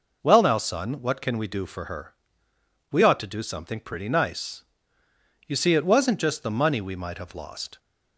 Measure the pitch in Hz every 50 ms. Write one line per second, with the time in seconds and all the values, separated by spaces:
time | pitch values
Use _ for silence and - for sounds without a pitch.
0 | _ _ _ _ - 143 190 233 208 147 113 107 - - - 85 90 107 139 139
1 | 120 120 131 - - 131 117 110 110 95 - 98 92 - - 90 85 - 87 76
2 | - - _ _ _ _ _ _ _ _ _ _ _ _ _ _ _ _ - 156
3 | 220 196 143 - - 95 - 104 110 - - 80 80 - 113 110 _ - 90 85
4 | 98 110 139 170 - 87 - - - - - - _ _ _ _ _ _ _ _
5 | _ _ _ _ _ _ _ _ _ - 147 - - 180 165 156 139 180 208 262
6 | 262 254 214 135 - 156 - - - 117 107 117 143 160 143 113 95 95 95 90
7 | 92 87 87 - 92 82 - 85 76 76 - - - - - _ _ _ _ _
8 | _ _ _